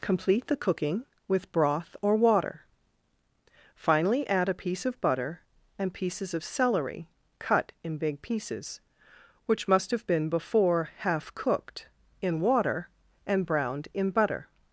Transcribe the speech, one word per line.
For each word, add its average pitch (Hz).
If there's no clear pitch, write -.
Complete 196
the 285
cooking 175
with 185
broth 151
or 208
water. 220
Finally 180
add 185
a 185
piece 185
of 254
butter 139
and 185
pieces 180
of 165
celery 180
cut -
in 156
big 147
pieces -
which 220
must 190
have 226
been 160
before 170
half 165
cooked -
in 165
water 170
and 190
browned 147
in 196
butter. 214